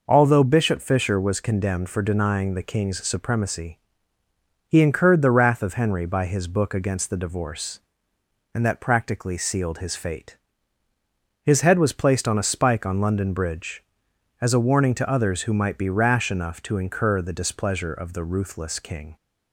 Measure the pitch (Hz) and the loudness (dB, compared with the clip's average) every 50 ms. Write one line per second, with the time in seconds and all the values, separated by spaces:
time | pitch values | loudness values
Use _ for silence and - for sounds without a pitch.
0 | _ - 123 143 147 139 151 143 139 123 151 160 - - - - - - 135 123 | _ 4 6 6 8 8 6 6 6 6 4 4 4 2 -2 -4 0 0 0 0
1 | - - 104 95 95 101 95 - - - 110 101 95 98 92 87 90 87 - 110 | 2 0 0 0 2 0 -2 -2 -2 -2 -2 0 0 0 -2 -2 -4 -4 -4 -2
2 | 101 107 101 104 104 104 101 98 95 98 92 92 87 - - 110 101 98 92 - | 0 0 0 2 2 0 0 0 -2 -2 -4 -4 -6 -4 -4 -2 -2 -2 -4 -4
3 | - - - 90 - - 120 110 104 - - - 82 82 80 _ _ _ _ _ | -6 -6 -6 -6 -4 -2 -2 -2 -2 -4 -6 -8 -10 -12 -14 _ _ _ _ _
4 | _ _ _ _ _ _ _ _ _ _ _ _ _ _ - 160 156 151 135 - | _ _ _ _ _ _ _ _ _ _ _ _ _ _ 4 6 6 6 2 4
5 | 180 180 185 165 139 131 120 123 120 120 117 - 110 92 - 123 117 110 98 87 | 4 4 6 6 4 4 6 6 4 4 2 0 -4 -4 -2 -2 0 0 0 -2
6 | 85 85 98 92 90 87 98 98 90 85 90 104 104 - - 98 92 101 95 92 | -2 -2 -2 -2 -2 -2 -4 -4 -6 -4 -2 -2 -2 -2 -2 -4 -4 -4 -4 -4
7 | - - 104 90 90 85 87 90 82 76 78 - - - - - _ _ _ _ | -4 -6 -4 -6 -6 -6 -6 -6 -8 -8 -8 -10 -10 -12 -12 -16 _ _ _ _
8 | _ _ _ _ _ _ _ _ _ _ _ 117 117 113 107 _ - - 120 117 | _ _ _ _ _ _ _ _ _ _ _ 0 0 0 0 _ 0 2 2 2
9 | - - 104 - - 95 90 85 - - - 95 90 82 80 - 92 85 - - | 2 -2 -8 -6 -6 -8 -6 -4 -6 -4 -2 -2 -2 -4 -4 -6 -8 -8 -8 -6
10 | - 87 80 67 _ - - _ _ _ _ _ _ _ _ _ _ _ _ _ | -6 -8 -8 -8 _ -20 -20 _ _ _ _ _ _ _ _ _ _ _ _ _
11 | _ _ _ _ _ _ _ _ _ 147 147 131 139 170 190 180 160 131 - - | _ _ _ _ _ _ _ _ _ 2 2 4 6 4 6 6 4 0 0 0
12 | - 139 135 123 - 127 107 107 95 - - - 135 127 117 107 - 95 95 98 | 2 2 2 2 0 0 0 0 -2 -2 -2 0 2 2 2 0 -2 -2 -2 0
13 | 104 104 104 101 98 95 90 92 92 85 80 82 - - - - _ _ _ _ | 0 0 0 0 0 -2 -2 -2 -2 -2 -4 -6 -10 -14 -16 -16 _ _ _ _
14 | _ _ _ _ _ _ _ _ 123 123 120 123 117 123 139 143 139 131 120 - | _ _ _ _ _ _ _ _ -2 0 2 2 2 2 2 4 4 2 0 -2
15 | 131 - 135 127 113 98 92 - - 117 104 104 101 101 - - 98 95 92 104 | -2 -2 0 0 0 0 -2 -2 -2 -2 0 0 0 -2 -2 -4 -4 -2 0 2
16 | 113 120 123 117 - - 101 90 85 82 85 - - - 110 95 92 92 - - | 2 2 2 2 0 -2 -4 -4 -4 -6 -8 -12 -8 -6 -4 -4 -4 -6 -4 -2
17 | 117 110 101 95 85 92 85 - 87 - - - - 101 95 87 87 82 76 - | 0 0 0 0 -2 -4 -6 -6 -6 -6 -6 -4 -4 -4 -4 -4 -6 -8 -8 -8
18 | 87 85 87 87 85 82 90 98 98 - - - 80 82 - - - - 87 76 | -10 -10 -8 -8 -6 -4 -4 -4 -4 -4 -8 -10 -10 -8 -10 -10 -10 -10 -12 -12
19 | 76 78 78 _ _ _ _ _ _ _ | -12 -16 -18 _ _ _ _ _ _ _